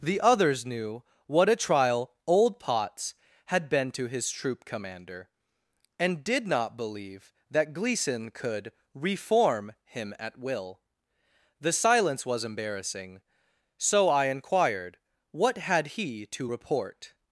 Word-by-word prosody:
The 175 +6 0
others 150 - +5
knew 115 -1 -7 0.2
what 170 +7 +5
a 225 - +7
trial 125 - +2
"old 205 +7 +5
Potts" - - -2 0.3
had 180 -5 0
been 135 -3 +1
to 125 0 -4
his 120 -1 -2
troop 130 -4 -5
commander, 95 -4 -11 0.7
and 175 -4 0
did 240 0 0
not 115 - 0
believe 100 -4 -10 0.2
that 155 0 +1
Gleason 165 - -1
could 110 +1 -6 0.2
"reform" 175 - +2
him 105 -4 -9
at 110 +3 -10
will. 120 -8 -7 0.8
The 165 +3 0
silence 220 - +4
was 120 -2 -2
embarrassing, 100 -4 -7 0.6
so 200 -3 +5
I 140 -1 +4
inquired, 135 - 0 0.3
"What 225 - +1
had 170 -5 +2
he 125 - -6
to 130 -3 -7
report?" 120 -1 -5
130 Hz, 130 wpm, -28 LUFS, 110-180 Hz, 0.8 s, a